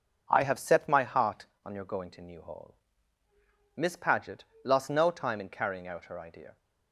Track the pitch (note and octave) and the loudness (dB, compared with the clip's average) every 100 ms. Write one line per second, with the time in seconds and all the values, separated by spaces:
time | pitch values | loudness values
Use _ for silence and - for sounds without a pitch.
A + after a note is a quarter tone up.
0 | _ _ _ - C#3 C3 - D#3+ - C#3+ | _ _ _ 2 2 -4 4 2 6 2
1 | A#2+ C3+ G#2+ G2 - _ G2 G2+ F#2+ G2 | 4 2 2 -2 -18 _ -12 -10 -6 -8
2 | F2+ F2 F2 E2+ - - - _ _ _ | -8 -14 -16 -16 -14 -16 -16 _ _ _
3 | _ _ _ _ _ _ _ - E3+ - | _ _ _ _ _ _ _ -4 -4 -2
4 | E3+ A#2 - F#2+ _ _ A#2+ C3+ - D3 | 0 0 0 -16 _ _ 2 2 4 4
5 | E3+ E3+ C3 G#2+ F#2+ - G#2+ F#2 F2+ E2+ | 4 2 -4 -4 -8 -4 -4 -4 -8 -12
6 | - F2 E2+ E2+ C2 _ _ _ _ | -10 -12 -12 -16 -20 _ _ _ _